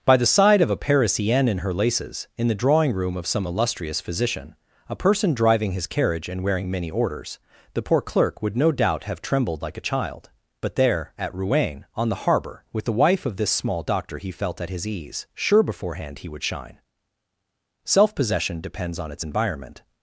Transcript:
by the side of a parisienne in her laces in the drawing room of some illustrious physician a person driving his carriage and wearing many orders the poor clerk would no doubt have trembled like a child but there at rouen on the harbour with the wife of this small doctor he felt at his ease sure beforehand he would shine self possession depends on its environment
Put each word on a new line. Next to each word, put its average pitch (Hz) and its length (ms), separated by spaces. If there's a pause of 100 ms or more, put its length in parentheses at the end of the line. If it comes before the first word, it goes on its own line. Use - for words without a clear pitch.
by 131 140
the 123 80
side 202 360
of 120 100
a 101 60
parisienne 127 680
in 101 120
her 90 160
laces - 600
in 117 120
the 113 80
drawing 139 360
room 92 240
of 92 120
some 101 180
illustrious 87 560
physician 87 540 (340)
a 120 60
person 190 400
driving 110 380
his 90 120
carriage 85 420
and 92 160
wearing 95 280
many 90 180
orders 82 480 (380)
the 117 80
poor 160 180
clerk - 400
would 107 160
no 156 140
doubt 98 320
have - 180
trembled 95 400
like 80 160
a - 100
child 98 440 (280)
but - 160
there 101 440
at 95 160
rouen 95 580
on 117 160
the 95 160
harbour 117 480
with 110 120
the 107 140
wife 175 280
of 101 100
this 101 140
small 90 320
doctor 90 340
he 92 140
felt 87 280
at 87 120
his 90 160
ease 85 480
sure - 260
beforehand 85 640
he 85 40
would 76 140
shine 65 360 (1080)
self 214 300
possession 101 440
depends 87 380
on 80 140
its 73 120
environment 78 640 (200)